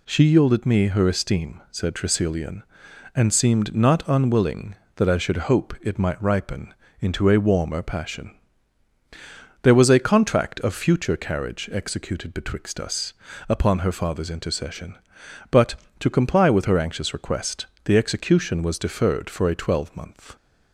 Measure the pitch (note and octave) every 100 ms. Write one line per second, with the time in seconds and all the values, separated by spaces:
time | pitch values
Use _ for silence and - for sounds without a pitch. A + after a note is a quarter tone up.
0 | - - D3+ D#3+ C#3 A#2 B2+ A2 G2+ G2
1 | F#2 F2+ - F#2+ D#2 - _ - E2+ -
2 | - - E2+ D#2+ D2+ G2 - _ - -
3 | - - A2 - B2 A2+ G#2 A2 A#2+ E3
4 | - C3+ C3 A#2 F2 G#1 G#2+ - _ -
5 | F#2 F2+ - F2 E2 B2+ - - A2 G#2
6 | F#2 - G2+ G2 - C#2 - _ _ _
7 | F#2+ F2 G2 G#2 G#2 F#2+ D#2 D#2 - D#2+
8 | D#2 - - _ _ _ _ _ _ _
9 | _ - - - - _ B2+ B2 B2+ C3
10 | - G#3+ A3 - - - A2 - - E3+
11 | - D#2+ - D2+ B1+ A#1+ - G2+ - -
12 | - F2+ E2+ - - D#2 - - G1+ -
13 | - _ - - - A2+ G#2+ F#2 F#2 -
14 | E2+ D#2+ E2+ E2 E2+ - D#2 - F2 -
15 | _ - - - - B2+ A#2 - _ _
16 | B2+ - B2+ F#3+ F3+ G2+ F2+ F2+ D#2+ -
17 | D2+ - - C#2+ - - - _ - G2+
18 | A2+ - - F3 - E2+ E2+ E2 F2 -
19 | G#2 C#2 - - F2 E2+ - E2 D#2 -
20 | D#2+ - - - _ _ _